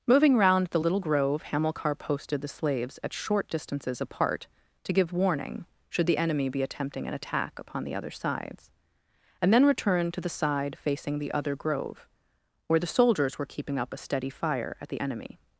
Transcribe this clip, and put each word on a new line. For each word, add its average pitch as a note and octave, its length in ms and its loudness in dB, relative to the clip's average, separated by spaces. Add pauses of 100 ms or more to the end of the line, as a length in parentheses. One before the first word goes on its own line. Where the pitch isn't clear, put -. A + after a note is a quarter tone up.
Moving C4+ 280 8
round F#3 320 6
the - 120 0
little E3+ 240 2
grove D3 420 2
Hamilcar D#3 500 0
posted - 460 -4
the C#3+ 80 -6
slaves C3 560 -2
at - 100 -6
short - 340 -2
distances C#3+ 520 -4
apart, - 480 -2 (340)
to F3+ 120 -4
give F3 180 2
warning F3 540 -2 (240)
should E3 160 0
the E3+ 100 4
enemy D3+ 320 0
be C3+ 140 -2
attempting C3+ 440 -4
an B2+ 60 -4
attack - 480 -6
upon - 240 -6
the C#3 100 -6
other - 160 -6
sides, - 600 -6 (720)
and F#3+ 100 4
then B3+ 140 8
returned F3+ 480 2
to F3 80 -6
the E3+ 80 -4
side C#3+ 480 -2
facing D3 400 -2
the D3 140 -6
other C#3+ 220 -2
grove, - 540 -6 (580)
where D#3+ 140 2
the E3+ 60 -2
soldiers F#3+ 520 2
were C#3+ 80 -4
keeping C#3+ 320 -6
up B2+ 140 -4
a A#2+ 60 -8
steady C3+ 320 -4
fire - 500 -4
at - 120 -10
the - 120 -6
enemy. B2 400 -6 (200)